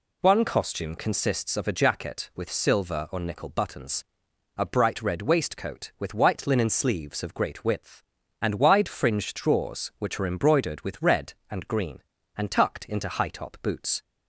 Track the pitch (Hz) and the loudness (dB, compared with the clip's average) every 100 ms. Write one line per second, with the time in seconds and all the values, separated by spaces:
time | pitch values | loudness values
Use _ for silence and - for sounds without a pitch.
0 | _ _ 185 202 233 - - - 80 82 | _ _ 4 6 4 0 0 -6 -6 -4
1 | 110 104 113 95 - - 101 95 131 107 | -2 0 0 -2 -4 -2 -2 2 2 2
2 | 73 - - - 90 - - 107 90 78 | -8 -8 -12 -8 -6 -2 2 2 2 -4
3 | 78 92 85 82 76 80 101 - 67 - | -2 -4 -4 -6 -4 -2 -2 -6 -8 -10
4 | - _ _ _ _ - 101 127 113 - | -10 _ _ _ _ -6 0 4 2 2
5 | 107 87 107 170 - - 80 64 - _ | -2 0 2 0 0 -6 -8 -8 -16 _
6 | 101 104 151 - 143 131 113 - 131 92 | -6 2 2 2 2 2 4 2 0 -2
7 | 73 - 82 - 92 - 110 104 _ - | -4 -8 -8 -2 -4 -2 -2 -2 _ -20
8 | _ _ _ _ 110 101 143 202 196 - | _ _ _ _ -2 4 6 6 2 0
9 | 127 104 - - 156 113 73 - - _ | 2 2 -2 -2 2 2 0 -6 -10 _
10 | 101 - 95 90 147 151 90 78 98 - | -6 -2 -2 2 4 4 2 -6 -6 0
11 | 165 95 69 - _ 98 - 110 85 65 | 2 2 0 -18 _ -8 -2 -2 -2 -8
12 | _ _ _ - 104 - - - - 104 | _ _ _ -6 -2 2 2 0 -6 -4
13 | 92 - 87 - 110 - - 82 - - | -4 -2 -4 -4 -12 -6 -4 -4 -6 -6
14 | _ _ | _ _